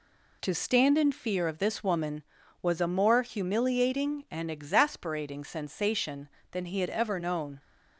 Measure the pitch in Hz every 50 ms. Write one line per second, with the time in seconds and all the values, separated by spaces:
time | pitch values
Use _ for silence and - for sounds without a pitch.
0 | _ _ _ _ _ _ _ _ - - 175 - - - 254 247 254 285 285 311
1 | 302 294 269 - - 233 202 185 170 165 156 160 196 214 214 - - 196 175 160
2 | 156 151 147 151 _ _ _ _ - - _ _ - 175 170 160 175 175 180 190
3 | 202 214 233 247 240 - - 214 185 180 196 226 254 254 247 247 247 254 254 277
4 | 285 285 294 294 - _ - 160 165 160 160 147 147 143 175 226 285 294 - -
5 | - 170 156 151 151 143 143 143 143 - - 160 147 147 - - 208 208 220 -
6 | - 156 143 143 143 - _ - _ _ - 180 180 175 185 196 185 - - 202
7 | 233 214 202 175 170 175 180 170 151 147 139 139 _ _ _ _ _ _ _